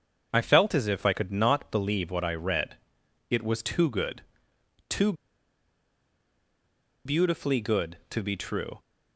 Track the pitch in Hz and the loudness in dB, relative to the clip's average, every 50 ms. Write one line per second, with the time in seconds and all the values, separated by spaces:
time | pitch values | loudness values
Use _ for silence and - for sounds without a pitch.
0 | _ _ _ _ _ _ - 117 - - 143 160 202 220 - 147 110 104 101 - | _ _ _ _ _ _ 0 0 4 6 6 6 6 4 0 0 2 0 -2 2
1 | - 101 92 - 104 95 101 101 110 120 139 143 - - - 107 98 101 107 101 | 2 0 2 2 -2 -4 0 2 2 2 2 0 -2 -4 -2 -2 0 0 -2 -2
2 | 87 82 92 87 85 85 85 80 82 92 87 78 - - - _ _ _ _ _ | -2 -4 -4 -4 -2 -2 -4 -4 -2 -2 -2 -2 -2 -4 -10 _ _ _ _ _
3 | _ _ _ _ _ _ 120 117 110 110 113 - - - - - 175 147 110 98 | _ _ _ _ _ _ -2 -2 0 -2 -4 -4 -4 -6 0 0 0 0 0 -2
4 | 82 73 - - - _ _ _ _ _ _ _ _ _ _ _ _ _ - - | -4 -4 -6 -12 -18 _ _ _ _ _ _ _ _ _ _ _ _ _ -2 0
5 | 202 214 180 - _ _ _ _ _ _ _ _ _ _ _ _ _ _ _ _ | 0 0 0 -4 _ _ _ _ _ _ _ _ _ _ _ _ _ _ _ _
6 | _ _ _ _ _ _ _ _ _ _ _ _ _ _ _ _ _ _ _ _ | _ _ _ _ _ _ _ _ _ _ _ _ _ _ _ _ _ _ _ _
7 | _ - 143 160 180 170 165 - - 143 139 120 107 113 110 101 85 82 85 - | _ -2 2 2 2 2 0 -2 0 0 0 0 2 2 0 0 0 -2 -8 -18
8 | _ _ - 117 98 101 101 92 - - 107 95 - - - - _ _ _ _ | _ _ -6 -4 -2 -2 -4 -6 -6 -6 -4 -4 -4 -6 -10 -14 _ _ _ _
9 | _ _ _ | _ _ _